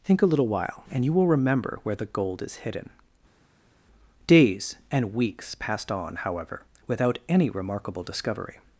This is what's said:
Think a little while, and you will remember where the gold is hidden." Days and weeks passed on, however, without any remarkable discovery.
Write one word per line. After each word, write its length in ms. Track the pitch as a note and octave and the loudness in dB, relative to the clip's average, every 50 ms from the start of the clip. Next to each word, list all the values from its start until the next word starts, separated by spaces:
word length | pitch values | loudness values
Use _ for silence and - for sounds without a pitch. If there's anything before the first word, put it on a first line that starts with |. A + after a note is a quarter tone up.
| _ | _
Think 180 | - F#3+ F#3 | 2 4 4
a 40 | G#3 | 6
little 220 | F#3 D#3 C#3+ C3 | 4 4 2 2
while, 360 | A2 G#2 F#2+ F2+ - - - - - | 2 0 -2 -2 -4 -8 -12 -16 -6
and 140 | - C3 B2 | -2 0 0
you 80 | C#3 D#3+ | 2 4
will 140 | F#3 F#3 | 4 4
remember 520 | F3 D#3+ C#3 C3 C3 C3+ C3 - - - - _ | 4 4 4 4 2 2 0 0 -4 -8 -6 _
where 120 | G#2+ G#2 | -6 -4
the 100 | - G#2+ | -4 -6
gold 360 | G2+ - G#2+ G2 F#2+ F#2 F#2 | -6 -4 -4 -2 -2 -4 -6
is 160 | - - - | -8 -10 -10
hidden." 320 | - - A2+ G2+ F#2+ - - _ _ _ _ _ _ _ _ _ _ _ _ _ _ _ _ _ _ _ _ _ _ _ _ _ _ - | -10 -10 -8 -8 -8 -12 -12 _ _ _ _ _ _ _ _ _ _ _ _ _ _ _ _ _ _ _ _ _ _ _ _ _ _ 4
Days 500 | - E3+ E3 C#3+ G#2+ F#2 G2+ - - - - _ _ | 8 8 8 8 6 4 -2 -8 -10 -12 -14 _ _
and 220 | - C3+ A#2+ G2 | -2 -2 -2 0
weeks 420 | G#2 A#2+ B2 G#2 - - - - - | 0 -2 -2 -2 -2 -10 -14 -14 -12
passed 360 | _ - - G#2+ G#2 - - | _ -6 -6 -6 -6 -4 -6
on, 240 | G#2+ F#2+ F2 E2 F#2 | -6 -6 -6 -8 -10
however, 460 | - - G2 F2 E2+ E2 - - - - _ _ _ _ | -6 -6 -6 -6 -6 -8 -10 -14 -16 -16 _ _ _ _
without 320 | - B2 G#2+ B2+ B2 A#2+ - _ | -6 -2 0 0 -2 -2 -4 _
any 220 | - E3+ F#3 E3 A2+ | 2 2 4 4 2
remarkable 540 | - F#2+ F#2 F#2+ G2+ G2+ - - F2+ F2+ F2 | 0 -4 -6 -4 -6 -6 -6 -8 -10 -8 -10
discovery. 580 | - - - - A#2 G#2+ G#2+ F2+ - - - _ _ _ | -8 -10 -6 -6 -6 -6 -6 -8 -12 -14 -20 _ _ _